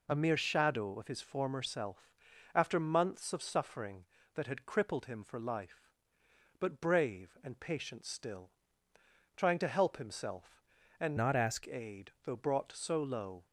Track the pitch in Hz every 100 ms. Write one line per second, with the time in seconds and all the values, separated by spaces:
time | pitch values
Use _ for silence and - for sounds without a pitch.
0 | - 143 160 151 - 160 151 123 104 104
1 | 113 127 - 139 135 135 123 - 104 98
2 | - _ - - - 170 165 175 156 165
3 | 185 190 - 165 - 165 - - 104 95
4 | - _ _ - 123 135 - - 202 147
5 | - 113 101 123 117 113 90 - _ _
6 | _ _ _ _ _ _ 185 147 165 175
7 | 135 92 92 - 131 123 - 151 - 117
8 | - - 120 95 90 _ _ _ _ _
9 | _ _ _ - 185 175 160 147 185 -
10 | 113 - 110 92 - - _ _ _ _
11 | 160 139 120 131 113 - - 131 110 101
12 | 101 _ - 120 147 135 - - - 160
13 | 139 120 98 92 _